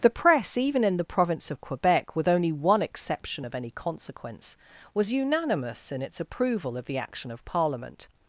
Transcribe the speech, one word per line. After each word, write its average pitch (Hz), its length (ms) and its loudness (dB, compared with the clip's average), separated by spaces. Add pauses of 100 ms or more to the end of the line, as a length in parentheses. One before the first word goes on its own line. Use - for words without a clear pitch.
The - 80 6
press, 302 480 4
even 269 260 2
in 190 140 4
the 175 60 0
Province 170 480 0
of 139 100 -8
Quebec, - 540 0
with 160 120 2
only 175 240 4
one 165 300 2
exception - 640 -4
of 120 100 -8
any 123 160 -8
consequence, - 840 -8 (380)
was 208 180 0
unanimous 269 800 0
in 131 100 -4
its - 200 -6
approval 175 560 -2
of 123 80 -8
the 135 120 -6
action - 340 -8
of 117 120 -12
Parliament. 135 640 -4 (200)